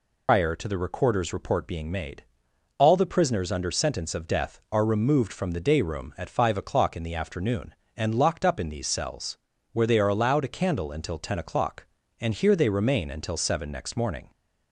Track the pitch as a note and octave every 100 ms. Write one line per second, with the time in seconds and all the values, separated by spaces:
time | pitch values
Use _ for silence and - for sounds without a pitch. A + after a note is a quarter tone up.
0 | _ _ - A2+ E2 E2 G2+ F#2+ F2+ -
1 | C3 G2+ E2+ F2+ - F#2+ D#2 E2 D#2 F#2+
2 | D2 - _ _ _ _ _ - C#3+ F3+
3 | F3+ - C#3+ A2 F2+ F#2 F2 - D#3 A2
4 | D#2+ F2+ D#2+ F2+ C2 - _ G#2+ A2 G#2+
5 | A#2+ D3+ G#2+ - F#2 E2+ F#2 D3+ F2 D2
6 | C2 - F2+ - A#2 G2 - C3+ F#2 -
7 | E2 E2 D#2 F#2 G2 A2+ - _ _ -
8 | A2 A2+ D#3 E3 F#3 F3 E2 D2+ - -
9 | C2+ C2+ - - _ _ _ A2+ A2+ A2+
10 | G2+ G2+ A#2+ D3 C3 - F#3 B2+ D2 D2+
11 | D#2+ E2 - G2 - D3 F2 - _ _
12 | _ _ A#2 G2+ G3+ F#3+ B2+ G2 A2+ C3+
13 | D2+ D2+ - E2 - E2+ D2 C#2 - -
14 | A#2 C#2 - _ _ _ _